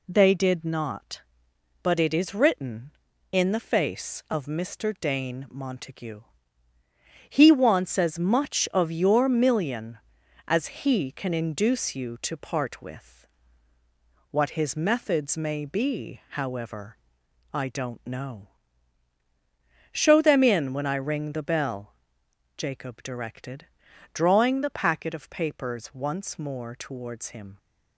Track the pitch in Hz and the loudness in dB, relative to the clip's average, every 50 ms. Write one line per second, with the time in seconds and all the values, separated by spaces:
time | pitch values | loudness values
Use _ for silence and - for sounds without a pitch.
0 | _ - 175 208 196 190 196 170 190 185 180 165 160 160 165 160 156 135 104 - | _ 2 4 6 6 6 6 4 2 2 2 0 -2 -2 -2 -2 -2 -4 -6 -10
1 | _ _ - - _ _ _ _ _ _ _ _ _ _ _ _ _ 180 175 160 | _ _ -18 -18 _ _ _ _ _ _ _ _ _ _ _ _ _ 0 2 2
2 | 160 151 151 165 190 - - 202 262 320 - _ 139 127 110 113 123 147 _ _ | 2 2 0 -2 -2 -4 0 2 2 2 2 _ -6 -8 -8 -10 -12 -16 _ _
3 | _ _ _ _ _ _ - 190 180 185 202 226 - - - 196 156 113 92 - | _ _ _ _ _ _ 0 2 2 2 0 -2 -2 0 0 2 2 0 -4 -8
4 | - - - - _ _ 160 151 127 139 151 160 180 - - _ - 214 202 _ | -12 -12 -12 -14 _ _ -6 -6 -4 -4 -4 -4 -4 -6 -8 _ -6 -6 -6 _
5 | - 147 135 135 131 127 123 131 139 - - 139 135 131 127 - - - - - | -2 -2 -2 -2 -4 -6 -8 -8 -10 -12 -12 -10 -8 -8 -10 -10 -14 -18 -16 -12
6 | 120 113 107 104 110 _ _ _ _ _ _ _ _ _ _ _ _ _ _ _ | -12 -12 -12 -12 -16 _ _ _ _ _ _ _ _ _ _ _ _ _ _ _
7 | _ _ - - - _ - - 294 320 311 254 262 233 196 180 185 - - 202 | _ _ -20 -20 -20 _ 6 10 10 10 10 8 6 4 4 4 2 0 0 0
8 | 175 165 - 170 170 190 226 269 294 - - - - - - 185 175 160 165 160 | 0 0 0 0 0 2 2 2 0 -2 -2 -4 -4 0 2 0 0 0 0 2
9 | 180 190 208 240 262 269 254 233 247 262 247 214 175 139 123 110 110 113 117 - | 4 4 4 4 4 4 2 4 4 4 4 2 0 -2 -4 -6 -8 -10 -14 -16
10 | _ _ _ _ _ _ _ - _ - 165 165 - - - - - 285 262 202 | _ _ _ _ _ _ _ -20 _ 0 0 0 0 -4 -14 -2 0 2 2 2
11 | 139 131 - - - 185 170 165 165 165 151 - 202 233 262 - - - - 135 | 0 -2 -6 -6 -4 -2 -2 0 -2 -2 0 0 2 2 2 0 -4 -6 -6 -6
12 | 127 117 117 117 - - 165 147 - - - 156 139 120 - - - 87 78 - | -6 -6 -6 -6 -6 -8 -8 -8 -8 -4 -2 -2 -2 -2 -6 -12 -14 -14 -14 -14
13 | _ - - _ _ _ _ _ _ _ _ _ _ _ _ _ _ _ _ _ | _ -20 -20 _ _ _ _ _ _ _ _ _ _ _ _ _ _ _ _ _
14 | _ _ _ _ _ _ - 147 147 - - 160 156 143 - 156 160 196 233 240 | _ _ _ _ _ _ 0 0 0 0 0 -2 -2 -2 -2 -2 0 0 0 -2
15 | - - 180 156 143 - - 160 156 156 151 151 147 143 - 202 247 285 262 156 | 0 -2 -2 -2 -2 -4 -6 -4 -4 -4 -4 -6 -6 -4 -4 -2 -2 -2 -2 -4
16 | 113 117 123 - _ _ - - 139 131 127 123 117 - 113 107 101 110 - _ | -8 -10 -14 -16 _ _ -6 -6 -4 -4 -4 -6 -8 -8 -8 -10 -12 -12 -16 _
17 | _ _ _ _ _ _ _ _ _ _ - 147 135 131 - 143 127 123 117 - | _ _ _ _ _ _ _ _ _ _ -6 -4 -4 -4 -4 -4 -6 -6 -6 -10
18 | _ 123 127 127 139 139 120 101 101 _ _ _ _ _ _ _ _ _ _ _ | _ -8 -8 -6 -6 -8 -10 -14 -16 _ _ _ _ _ _ _ _ _ _ _
19 | _ _ _ _ _ _ _ _ _ _ _ _ _ _ _ _ _ _ _ - | _ _ _ _ _ _ _ _ _ _ _ _ _ _ _ _ _ _ _ 0
20 | - 311 302 311 302 311 285 269 262 247 208 170 143 131 131 139 143 143 139 139 | 6 6 6 8 8 6 6 6 6 4 4 4 0 -2 -4 -4 -2 -2 -2 -2
21 | 135 147 151 147 151 151 143 156 147 - 165 156 143 127 107 98 104 - _ _ | -2 -2 -2 -2 -4 -4 -6 -6 -2 -2 0 0 0 0 -2 -6 -10 -16 _ _
22 | _ _ _ _ _ _ _ _ _ _ _ - - 143 131 _ - 131 113 - | _ _ _ _ _ _ _ _ _ _ _ -8 -8 -8 -6 _ -10 -14 -14 -10
23 | _ - 127 123 120 113 - - - 123 127 147 - _ _ _ _ _ - - | _ -10 -6 -6 -8 -8 -10 -12 -14 -14 -14 -14 -16 _ _ _ _ _ -20 -20
24 | - _ _ - 165 175 190 214 233 254 262 269 269 285 _ - - 175 160 - | -20 _ _ 2 4 6 6 6 4 4 0 0 -2 -4 _ 0 0 0 0 0
25 | - 165 165 151 - _ - - 170 151 147 - 139 123 120 117 110 - - 127 | -6 -8 -8 -8 -12 _ -6 -4 -4 -4 -4 -6 -6 -6 -6 -8 -10 -14 -10 -6
26 | 131 147 151 190 196 - - - 151 143 135 127 120 117 120 _ - - 135 123 | -4 -4 -4 -4 -8 -10 -10 -8 -8 -6 -6 -8 -8 -10 -10 _ -12 -12 -10 -10
27 | 123 120 120 113 - - - 113 101 98 98 - _ _ _ _ _ _ _ | -8 -10 -10 -10 -12 -14 -12 -12 -14 -14 -16 -18 _ _ _ _ _ _ _